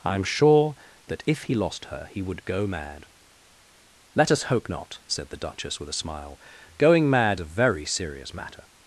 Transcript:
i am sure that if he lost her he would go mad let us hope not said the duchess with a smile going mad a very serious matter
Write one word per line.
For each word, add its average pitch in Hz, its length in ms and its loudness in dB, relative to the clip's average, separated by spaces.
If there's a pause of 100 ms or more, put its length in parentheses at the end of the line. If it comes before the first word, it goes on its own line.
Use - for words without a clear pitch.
i 90 120 -2
am 98 80 0
sure 151 520 4 (320)
that - 180 -8
if 151 180 0
he 131 120 -2
lost 92 300 -2
her 71 260 -12
he 101 100 -6
would 92 240 -6
go 95 220 -2
mad 76 380 -8 (1080)
let 151 180 4
us 147 120 2
hope - 260 -2
not - 380 -10
said - 240 -6
the - 60 -10
duchess - 420 -10
with 73 100 -12
a 76 40 -10
smile 73 480 -10 (380)
going 156 300 6
mad 113 320 4
a 85 60 -8
very 87 380 0
serious 71 500 -8
matter - 320 -14 (200)